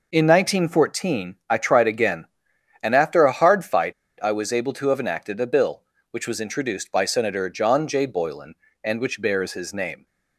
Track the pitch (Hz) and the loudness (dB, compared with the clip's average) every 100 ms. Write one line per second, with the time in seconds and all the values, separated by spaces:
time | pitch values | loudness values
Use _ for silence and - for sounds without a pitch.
0 | _ 160 156 175 196 196 165 170 131 - | _ 2 6 6 4 -2 0 2 2 0
1 | 190 123 90 95 _ 113 - 127 113 110 | -4 -4 -6 -14 _ -4 4 4 4 2
2 | 107 85 - _ _ _ _ _ 110 131 | -2 -2 -12 _ _ _ _ _ 2 2
3 | 160 180 143 123 170 202 - 92 85 - | 4 4 4 4 4 4 2 -2 -2 -8
4 | _ _ 107 107 104 120 123 123 139 135 | _ _ -4 -2 -2 -2 -4 -4 -2 -2
5 | 113 82 - 104 123 143 98 - _ _ | -2 -6 -8 -6 0 2 0 -4 _ _
6 | _ 117 - 107 107 - 131 95 - 95 | _ -10 -8 -6 -6 -4 -4 -6 -4 -2
7 | 98 127 110 98 92 - 110 139 156 139 | 0 0 -2 -4 -6 -2 0 0 0 -2
8 | 139 90 82 71 73 - _ _ 110 113 | -2 -4 -6 -8 -16 -20 _ _ -6 -4
9 | 127 - 104 98 95 95 87 101 87 67 | -4 -4 -2 -2 -2 -6 -10 -6 -8 -10
10 | _ _ _ | _ _ _